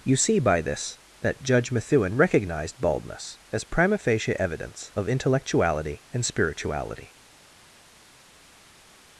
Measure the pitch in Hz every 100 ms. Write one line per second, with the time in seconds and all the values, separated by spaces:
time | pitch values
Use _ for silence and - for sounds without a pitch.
0 | - 131 - 220 113 87 76 73 - -
1 | - - 110 - 135 123 120 120 - 143
2 | 92 117 170 139 92 80 80 - 85 65
3 | 58 - - - - 110 - - 180 208
4 | - 110 - - 92 78 60 - - -
5 | 92 127 139 131 - 135 85 76 78 73
6 | - 123 120 - 85 - 92 76 57 55
7 | - - - - - - - - - -
8 | - - - - - - - - - -
9 | -